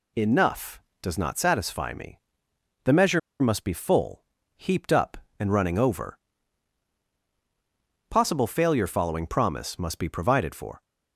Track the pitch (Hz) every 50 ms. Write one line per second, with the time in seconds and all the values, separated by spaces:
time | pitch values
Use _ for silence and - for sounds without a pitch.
0 | _ _ _ 117 107 107 120 180 190 - - - - - - - _ _ _ _
1 | - 98 80 95 87 69 - - - 175 170 113 92 - - - 71 58 - -
2 | - - - _ _ _ _ _ _ _ _ _ _ _ _ _ _ - 135 170
3 | 196 180 175 170 _ _ _ _ 135 117 104 - _ 101 85 - - - 185 127
4 | 69 50 50 _ _ _ _ _ _ _ _ _ - - 185 175 - - 160 127
5 | - - - - - _ _ _ 107 98 101 104 92 87 85 98 127 131 98 -
6 | 55 50 - _ _ _ _ _ _ _ _ _ _ _ _ _ _ _ _ _
7 | _ _ _ _ _ _ _ _ _ _ _ _ _ _ _ _ _ _ _ _
8 | _ _ - 220 233 - 180 139 120 104 - - 165 165 156 123 98 85 - 101
9 | 87 85 80 82 82 - - 143 120 95 73 60 58 - - - 90 80 - _
10 | 92 78 - - 82 113 135 135 92 69 - - 65 50 - - _ _ _ _
11 | _ _ _